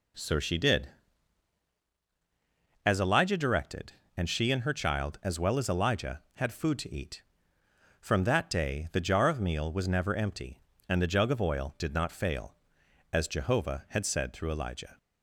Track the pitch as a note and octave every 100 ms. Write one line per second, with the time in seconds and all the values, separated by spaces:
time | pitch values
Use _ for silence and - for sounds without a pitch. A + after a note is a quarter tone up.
0 | _ - - D2+ - E2+ C#3 E2+ C2+ -
1 | _ _ _ _ _ _ _ _ _ _
2 | _ _ _ _ _ _ _ _ G#2 G2
3 | F#2+ A2 F#3 G3 C#3 G2 - - - -
4 | _ - E2+ - A#2 C3 B2+ D3 E2+ C#2+
5 | C#2+ - G2 E2 F2 C3 B2 F2+ A2+ G#2+
6 | B1+ C2+ _ - B2+ - D#3+ C#3+ - D2
7 | B1+ - _ _ _ _ _ _ _ _
8 | - G2+ F#2+ D#3 - F#2 C#2+ C#2+ D#2+ F#2+
9 | F2 F#2+ C#3+ C#3+ F#2 D#2 D#2 F2+ F#2 F#2
10 | F#2 G2+ G#2 - C2+ - _ _ - F2+
11 | F2 G2 A2+ C3 F2 C#2 C#2 - D#2+ D#2
12 | E2 - G2 C2+ G#1 _ _ _ _ _
13 | _ E2 D#2 - C#2+ B2 D2+ C#2 - G#2+
14 | G2 D2+ B1+ - D#2+ D#2 B1 B1 - -
15 | _ _